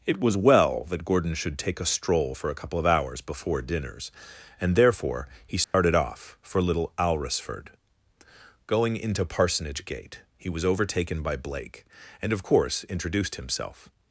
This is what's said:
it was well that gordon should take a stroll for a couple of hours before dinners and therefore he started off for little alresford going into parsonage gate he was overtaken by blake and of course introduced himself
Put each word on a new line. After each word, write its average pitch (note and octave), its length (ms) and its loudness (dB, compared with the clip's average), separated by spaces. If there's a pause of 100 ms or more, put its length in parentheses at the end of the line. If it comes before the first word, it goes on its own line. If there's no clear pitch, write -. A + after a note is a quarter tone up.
it G#2 140 0
was A2+ 160 4
well F#2 500 6
that E2 200 -6
gordon E2+ 300 0
should D2+ 220 -6
take - 220 -4
a F2 60 -4
stroll D#2 480 0
for D2 180 -6
a C#2+ 60 -6
couple - 240 -6
of D#2+ 60 -2
hours D2 340 2
before D2 420 -4
dinners C#2 500 -8 (480)
and F2+ 160 2
therefore C#2 520 4 (180)
he - 120 -6
started F2 360 4
off - 480 -2
for - 200 -2
little E2 360 0
alresford D2+ 720 -2 (960)
going A2+ 300 2
into G2+ 300 -2
parsonage D#2+ 600 -2
gate - 360 -12 (160)
he - 100 -10
was E2 160 -4
overtaken F#2 580 -2
by D2+ 140 -4
blake C#2 500 -12 (360)
and A2 100 -4
of G2+ 140 -4
course E2 420 2
introduced F#2+ 520 -4
himself - 520 -8 (220)